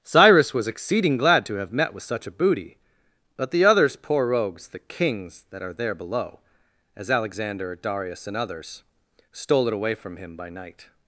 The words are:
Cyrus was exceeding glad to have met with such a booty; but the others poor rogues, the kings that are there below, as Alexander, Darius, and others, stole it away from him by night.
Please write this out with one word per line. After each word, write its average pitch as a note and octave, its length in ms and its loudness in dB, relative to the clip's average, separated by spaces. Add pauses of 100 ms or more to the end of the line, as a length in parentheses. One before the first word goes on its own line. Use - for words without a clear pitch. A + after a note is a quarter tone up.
Cyrus F3 500 6
was A2+ 140 -2
exceeding E3 500 0
glad C3+ 280 2
to G#2+ 100 -6
have G2 160 -6
met C3+ 220 -2
with G2 100 -14
such - 260 -6
a F#2+ 40 -10
booty; A2+ 460 -2 (600)
but C3 140 -4
the E3+ 140 2
others G3+ 300 6
poor C#3 320 0
rogues, A2 420 -2
the - 100 -14
kings G#2+ 720 -6
that F#2+ 120 -14
are F#2 120 -8
there G#2+ 220 -4
below, F2 440 -6 (560)
as G2+ 140 -12
Alexander, G2+ 640 -2
Darius, G2 520 -6
and G2+ 80 -8
others, F#2+ 480 -8 (480)
stole C3 360 2
it A2+ 60 0
away G#2+ 220 -2
from F2+ 220 -14
him F2 180 -14
by F2 140 -12
night. F2+ 400 -16 (200)